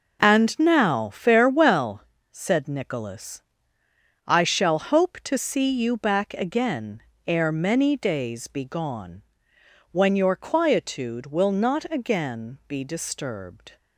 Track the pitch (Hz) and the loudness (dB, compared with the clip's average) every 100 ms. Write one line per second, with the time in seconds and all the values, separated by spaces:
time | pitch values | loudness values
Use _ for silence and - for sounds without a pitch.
0 | _ _ 208 214 226 - 320 330 202 123 | _ _ 4 6 4 2 4 4 4 0
1 | 107 - - 226 247 269 302 170 117 101 | -4 -2 4 6 4 4 4 4 0 -8
2 | _ _ _ - - 170 135 139 127 123 | _ _ _ -12 -2 -2 0 -8 -6 -8
3 | 107 95 - - _ _ _ _ _ _ | -8 -12 -16 -18 _ _ _ _ _ _
4 | _ _ - 165 170 - 180 156 - 302 | _ _ 2 2 2 2 2 0 2 2
5 | 349 - - 262 - 277 269 262 233 240 | 2 -4 -6 -4 -4 -2 -2 0 -2 -2
6 | 214 196 208 - 170 240 247 135 107 104 | 0 -2 -2 -8 -4 -2 -2 -4 -8 -12
7 | _ _ - 170 160 160 180 247 285 285 | _ _ -4 0 0 0 0 2 2 0
8 | 208 151 123 117 - 143 131 170 156 117 | -2 -2 -4 -8 -10 -10 -8 -6 -6 -8
9 | 90 90 _ _ _ _ _ _ _ 170 | -12 -18 _ _ _ _ _ _ _ 2
10 | 196 196 185 180 - 320 330 208 - - | 2 4 2 0 -2 0 2 2 -2 -8
11 | 120 117 139 151 196 196 233 294 349 311 | -8 -8 -6 0 0 2 0 -2 -4 -8
12 | 233 202 143 117 113 135 _ 143 135 160 | -2 -2 -2 -6 -10 -14 _ -8 -6 -8
13 | - - 143 104 90 98 - _ _ | -8 -8 -8 -8 -12 -16 -20 _ _